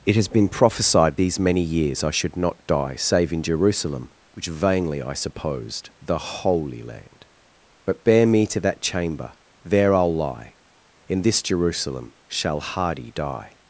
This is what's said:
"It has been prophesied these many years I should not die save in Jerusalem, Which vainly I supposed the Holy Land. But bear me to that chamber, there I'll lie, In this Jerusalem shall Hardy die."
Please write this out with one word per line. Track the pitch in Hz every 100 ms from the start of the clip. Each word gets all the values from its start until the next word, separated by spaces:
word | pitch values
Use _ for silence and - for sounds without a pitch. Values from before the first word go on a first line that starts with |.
"It | -
has | 107 101
been | 113 101
prophesied | - 117 - - 98 80 71
these | 92 92
many | 92 90
years | 85 82 76 65
I | 78
should | - 85 90
not | 87 - -
die | 76 69
save | 65 - 92 85
in | 82
Jerusalem, | 80 80 101 101 82 67 60 _ _
Which | - -
vainly | 78 95 92 85 73
I | 65
supposed | 69 76 - 78 67 55 - - _
the | - 80
Holy | - - 98 87 71 58
Land. | 58 57 - _ - _ _ _ _ _ -
But | -
bear | - 113 113
me | 107 107
to | 104
that | 98 -
chamber, | - 92 85 73 64 - _ _
there | 87 101 101
I'll | 95 87
lie, | 80 73 60 57 _ _ _ _ _ -
In | 92
this | 110 107
Jerusalem | - 90 87 82 - 65 58 _ _
shall | - 87 76
Hardy | - 98 87 71 57
die." | - 71 64 - _